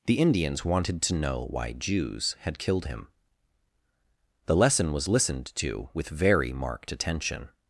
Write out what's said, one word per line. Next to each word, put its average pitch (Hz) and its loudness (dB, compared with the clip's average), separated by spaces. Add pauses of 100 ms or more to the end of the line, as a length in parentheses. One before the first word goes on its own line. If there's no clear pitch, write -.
The 120 4
Indians 98 4
wanted 87 0
to - 0
know 67 -2
why 58 -4
Jews 64 -2
had 80 -6
killed 92 0
him. 58 -8 (1400)
The 82 4
lesson 98 4
was 73 -2
listened 92 0
to 62 -4
with 80 -4
very 78 2
marked 65 -6
attention. - -6 (220)